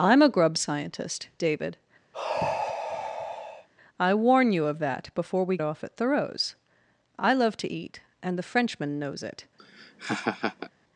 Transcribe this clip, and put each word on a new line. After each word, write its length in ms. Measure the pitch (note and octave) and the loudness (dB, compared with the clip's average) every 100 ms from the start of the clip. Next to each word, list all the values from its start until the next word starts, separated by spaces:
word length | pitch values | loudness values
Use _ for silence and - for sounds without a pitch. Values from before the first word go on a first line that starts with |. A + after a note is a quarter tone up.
I'm 200 | F3+ C4 | 8 8
a 60 | D4 | 8
grub 280 | F#3+ D#3+ D#3+ | 6 4 2
scientist, 680 | - D3 E3+ - - - - _ | -2 -4 -4 -8 -8 -8 -12 _
David. 400 | E3 D3+ D#3+ E3+ _ _ _ - - - - - - - - - - - - - - - _ _ - - | -2 0 -4 -8 _ _ _ -10 -4 -2 -2 -2 -4 -6 -6 -8 -8 -8 -10 -12 -14 -20 _ _ -20 -2
I 140 | F3+ | 2
warn 400 | G#3 A#3 C4 B3 | 4 4 4 4
you 140 | F#3 D3+ | 2 0
of 100 | D3+ | 0
that 280 | D3 - - | -2 -4 -6
before 300 | - E3+ F#3 | -6 -2 -2
we 120 | F#3 F#3 | 0 -2
off 220 | D3+ D#3 | -2 -4
at 120 | - - | -10 -4
Thoreau's. 600 | A#3+ C#4 D3+ - - - _ _ _ _ _ - | 0 0 -2 -4 -8 -8 _ _ _ _ _ -2
I 160 | G3+ | 2
love 220 | C4 A#3 - | 4 2 0
to 140 | - | -6
eat, 280 | E3 - - _ _ | -6 -10 -18 _ _
and 120 | F3+ F3+ | -4 -4
the 60 | |
Frenchman 560 | - B3 A#3+ - D3 D3 | 0 0 0 -2 -6 -4
knows 240 | C#3+ - | -6 -6
it. 240 | - - - _ - - - _ - G#2+ - - G#2+ - - _ _ | -10 -12 -20 _ -20 -20 -20 _ -6 -4 -4 -2 -4 -4 -14 _ _